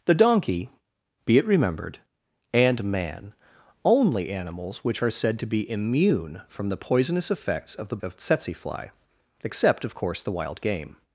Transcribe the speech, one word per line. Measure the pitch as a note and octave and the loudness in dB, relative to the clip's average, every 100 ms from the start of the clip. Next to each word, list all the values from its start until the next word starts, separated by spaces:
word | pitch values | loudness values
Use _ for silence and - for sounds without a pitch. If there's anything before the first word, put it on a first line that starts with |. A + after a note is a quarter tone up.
The | - | 4
donkey, | E3 A#3 A3+ - F2 - _ _ _ _ _ | 6 6 6 2 -4 -4 _ _ _ _ _
be | - A#2+ | 4 4
it | |
remembered, | A3+ F#3+ G2+ D#2 E2 - _ _ _ _ _ | 6 2 2 -2 -10 -12 _ _ _ _ _
and | A#2+ B2+ A#2+ | 2 4 2
man | G2+ G2 E2+ - G2+ _ _ _ _ _ | -2 -2 -4 -8 -14 _ _ _ _ _
only | F3 B3+ A3+ G#2+ F2+ | 2 4 4 2 -2
animals | G2 F2 F2 F2+ - | -6 -8 -8 -10 -4
which | A#2+ A2 | -4 0
are | A#2+ | -2
said | - A2+ A2 | 0 -2 -2
to | |
be | A2+ A2 - | -2 -4 -2
immune | G#2+ G#2+ C3 G3 A#2 D#2+ E2 - | -4 -2 2 2 2 -2 -12 -14
from | - G2+ | -8 -6
the | F#2+ | -6
poisonous | - B2+ C3 F3 - | 0 0 2 -2 -2
effects | F#3+ - D#2+ - | -6 -4 -6 -6
of | - G#2 | -12 -8
the | G#2 | -8
of | F#2 - | -8 -10
tsetse | - D#3 - | -2 -2 -2
fly, | D#2+ - D2+ - _ _ _ _ _ | -8 -8 -10 -12 _ _ _ _ _
except, | G#2+ - G#3 - A#2+ | -10 2 2 2 -4
of | |
course, | - F#2 E2+ | -4 -4 -4
the | - | -4
wild | F2 D#2 - | -4 -4 -4
game. | G#2+ F#2 D2 - _ | -4 -4 -8 -16 _